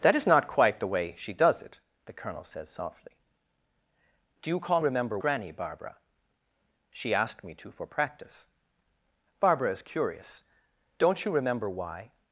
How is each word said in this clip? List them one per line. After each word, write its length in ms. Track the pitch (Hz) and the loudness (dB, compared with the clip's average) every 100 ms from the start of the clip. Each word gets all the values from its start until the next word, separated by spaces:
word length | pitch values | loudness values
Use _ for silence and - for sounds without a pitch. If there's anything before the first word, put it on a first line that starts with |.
'That 140 | 160 | 6
is 100 | 285 190 | 4 6
not 200 | 151 - | 6 6
quite 320 | - 113 - | 4 4 4
the 80 | 98 | -2
way 260 | 95 85 | -2 -2
she 180 | 85 - | -6 -12
does 280 | 95 165 - | 4 4 4
it,' 180 | - - _ _ | -8 -20 _ _
the 80 | - | -20
Colonel 300 | - 107 82 | -12 -10 -10
says 260 | - - 78 | -12 -12 -12
softly, 440 | - 87 - - _ _ _ _ _ _ _ _ _ _ _ _ _ | -8 -10 -10 -20 _ _ _ _ _ _ _ _ _ _ _ _ _
'Do 80 | 160 | -4
you 100 | 180 | -4
call 220 | 180 170 | 0 2
remember 380 | 151 127 120 104 | 2 0 -2 -2
granny, 340 | 147 139 92 | -2 -4 -6
Barbara?' 460 | 76 85 78 - - _ _ _ _ _ _ _ _ _ | -8 -10 -8 -14 -16 _ _ _ _ _ _ _ _ _
'She 220 | - 117 | -8 -2
asked 300 | 101 110 - | 0 0 -6
me 100 | 90 | -14
to 160 | 80 - | -14 -16
for 140 | - | -12
practice.' 640 | 85 - 147 - - - - _ _ _ _ _ _ _ _ _ | -8 -4 -4 -6 -20 -20 -20 _ _ _ _ _ _ _ _ _
Barbara 300 | 190 151 120 | 4 4 2
is 120 | 95 | -2
curious. 600 | - 170 117 - - - _ _ _ _ _ _ | -6 -2 -2 -2 -14 -16 _ _ _ _ _ _
'Don't 260 | 170 190 | 2 4
you 60 | 214 | 0
remember 380 | 151 127 120 104 | 0 0 -2 -2
why?' 440 | 92 85 85 113 _ _ | -4 -6 -8 -14 _ _